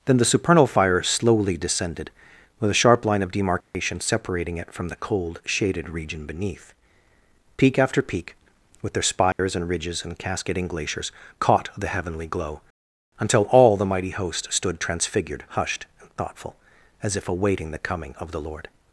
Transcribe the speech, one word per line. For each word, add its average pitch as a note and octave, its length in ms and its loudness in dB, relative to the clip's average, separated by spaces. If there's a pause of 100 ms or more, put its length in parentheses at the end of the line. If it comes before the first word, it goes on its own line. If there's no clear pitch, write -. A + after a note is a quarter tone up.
Then C3 120 6
the A#2 80 6
supernal D#3 420 6
fire F#2 360 4
slowly G#2+ 540 2
descended, D#2 520 -4 (500)
with G#2 120 2
a - 80 2
sharp A#2+ 260 6
line G#2 160 2
of F#2 100 -2
demarcation F#2 680 -4
separating F2 560 -4
it E2+ 140 -12
from F2 180 -8
the D#2 60 -10
cold, E2+ 500 -4
shaded F#2 440 -2
region D#2+ 360 -8
beneath; D#2+ 480 -8 (800)
peak C3+ 220 4
after C3+ 240 2
peak, - 340 -8 (460)
with G#2 120 -6
their F#2 100 -2
spires F#2 520 0
and F2 140 -4
ridges E2+ 340 -6
and E2+ 140 -10
cascading F2+ 500 -6
glaciers, E2 440 -8 (260)
caught - 400 2
the G2+ 80 -6
heavenly E2 400 -6
glow, D#2 380 -6 (560)
until G#2+ 320 4
all B2 260 8
the G2+ 80 0
mighty F#2+ 240 -2
host F2+ 420 -6
stood - 280 -2
transfigured, E2 720 -4
hushed, - 360 -4 (160)
and - 140 -20
thoughtful, - 420 -8 (460)
as G#2 120 -2
if - 140 -4
awaiting F#2 400 0
the D2+ 80 -8
coming D2+ 440 -8
of E2 100 -8
the E2 100 -6
Lord. D#2 280 -12 (240)